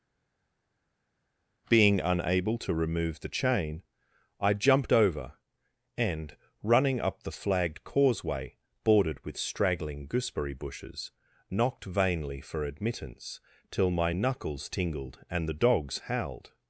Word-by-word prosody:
Being 105 Hz, -4 st, +7 dB
unable 90 Hz, +5 st, +1 dB
to 85 Hz, -, -2 dB
remove 80 Hz, 0 st, -1 dB
the -, -, -7 dB
chain, 90 Hz, -10 st, 0 dB, 0.6 s
I 100 Hz, 0 st, +4 dB
jumped 130 Hz, +5 st, +4 dB
over, 100 Hz, -9 st, +3 dB, 0.6 s
and, 80 Hz, -10 st, -2 dB, 0.3 s
running 125 Hz, +4 st, +4 dB
up -, -, -3 dB
the -, -, -6 dB
flagged 90 Hz, -5 st, -1 dB
causeway 115 Hz, -, +1 dB, 0.3 s
bordered 100 Hz, -9 st, +4 dB
with -, -, -9 dB
straggling 75 Hz, -7 st, -1 dB
gooseberry 75 Hz, -, -2 dB
bushes, -, -, -9 dB, 0.4 s
knocked 120 Hz, +6 st, 0 dB
vainly 85 Hz, -8 st, 0 dB
for 75 Hz, -2 st, -5 dB
admittance, 75 Hz, -, -6 dB, 0.3 s
till 95 Hz, -1 st, +2 dB
my 85 Hz, -1 st, +1 dB
knuckles 85 Hz, -, -2 dB
tingled 75 Hz, -9 st, -4 dB
and 85 Hz, -2 st, -2 dB
the 80 Hz, -, -2 dB
dogs 75 Hz, -, +2 dB
howled. -, -, -5 dB
90 Hz, 115 wpm, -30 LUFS, 75-110 Hz, 0.6 s, Being